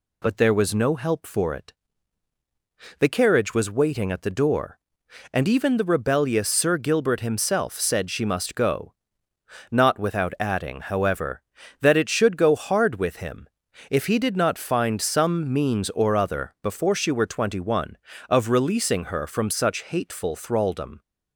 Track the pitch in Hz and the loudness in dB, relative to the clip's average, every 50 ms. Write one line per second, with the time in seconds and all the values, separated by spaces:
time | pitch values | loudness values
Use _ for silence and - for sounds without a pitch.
0 | _ _ _ _ - 113 - - 113 113 107 101 104 92 101 107 113 135 160 131 | _ _ _ _ -4 -4 2 4 4 4 6 4 2 2 2 0 2 0 0 -2
1 | 123 165 165 156 - - - 110 90 82 73 65 _ - _ _ _ _ _ _ | -2 -2 -2 -2 -4 -6 -2 -2 0 0 -2 -6 _ -18 _ _ _ _ _ _
2 | _ _ _ _ _ _ _ _ _ _ _ _ _ _ _ _ - - - _ | _ _ _ _ _ _ _ _ _ _ _ _ _ _ _ _ -20 -20 -2 _
3 | - 147 - - 247 220 180 127 104 - - 113 104 101 101 120 147 156 139 117 | 0 0 4 4 4 6 6 4 2 2 0 0 0 0 0 0 0 0 0 -2
4 | 104 95 92 90 - 101 92 127 143 151 123 78 - - - _ _ _ _ _ | -2 -2 -4 -4 -4 -6 -2 0 0 2 0 0 -4 -8 -14 _ _ _ _ _
5 | _ _ - - - - - 127 135 180 240 262 - 277 254 220 214 175 180 147 | _ _ -20 -20 -20 -4 -2 0 2 2 2 2 2 2 2 2 2 2 0 0
6 | 110 135 139 147 147 135 113 107 104 - - - - 165 175 156 117 147 156 160 | 2 2 2 2 2 2 0 0 0 0 -2 0 0 0 -2 0 0 0 0 0
7 | 135 135 123 110 120 117 113 107 - - 196 175 117 - - - - - 123 104 | 2 0 -2 0 0 -2 -2 -2 0 0 0 -2 -2 -4 -6 -4 -2 0 0 0
8 | 95 90 - - 117 104 92 90 - - - - 120 101 71 - - - _ _ | -2 -2 -4 -4 -2 -2 -2 -2 -4 -6 -2 0 0 0 0 -2 -8 -14 _ _
9 | _ _ _ _ _ _ _ _ _ _ - - - _ 117 120 131 131 - - | _ _ _ _ _ _ _ _ _ _ -20 -20 -12 _ 2 4 4 4 2 0
10 | 101 101 92 101 92 90 - - 104 104 95 90 87 69 65 69 73 - 101 95 | -4 -2 -2 -2 -2 -2 -2 -4 -4 -2 -2 -4 -4 -6 -10 -12 -8 -4 -2 0
11 | 98 98 95 - 80 67 64 - _ _ _ _ - - _ _ - 143 151 156 | 2 0 0 0 -4 -8 -8 -10 _ _ _ _ -20 -20 _ _ 4 4 4 4
12 | 156 - - - 220 233 180 - 170 156 151 - - - 190 208 233 202 123 95 | 2 0 2 2 2 2 4 4 4 4 4 2 0 -2 0 0 0 0 0 -2
13 | 95 85 - - 95 80 60 55 67 _ _ _ _ _ _ - - - - 139 | -4 -4 -4 -8 -12 -12 -12 -12 -18 _ _ _ _ _ _ -20 -8 -2 -2 0
14 | - - 214 240 233 262 196 185 175 160 - - - - 131 120 117 117 110 104 | 2 2 0 2 0 0 0 0 0 0 0 -4 -4 -2 0 2 2 0 0 -2
15 | - - - 151 156 170 170 170 156 135 127 143 147 135 120 104 95 - - - | -2 -2 0 0 2 2 0 -2 -2 -2 0 0 2 2 2 0 -2 -2 0 0
16 | 110 107 107 104 101 90 - 69 65 - _ _ - 107 - - 160 185 202 - | 2 2 4 2 0 0 -2 -6 -6 -8 _ _ -6 -6 -4 -2 -2 0 0 0
17 | - 165 139 117 110 - - - 117 104 104 95 87 101 113 98 73 - - _ | -2 -2 0 0 0 -2 0 -4 -4 -2 -4 -4 -4 -2 -2 -2 -2 -6 -12 _
18 | _ - - - - - - 127 110 113 123 127 131 156 208 233 - - 113 90 | _ -20 -20 -20 -2 2 2 2 4 4 2 2 2 2 -2 -2 0 0 -2 -2
19 | 85 - 95 78 73 - - 120 110 104 - - 127 110 - - - - - 180 | -2 -4 -6 -6 -6 -4 -2 -2 -2 -2 -2 0 -2 -2 -2 -4 -10 -6 -6 -6
20 | - _ - - - 87 78 - - - 120 110 107 95 85 - 71 64 - 80 | -6 _ -10 -6 -4 -4 -4 -6 -6 -2 0 2 2 0 -2 -4 -10 -10 -12 -20
21 | _ _ _ _ _ _ _ | _ _ _ _ _ _ _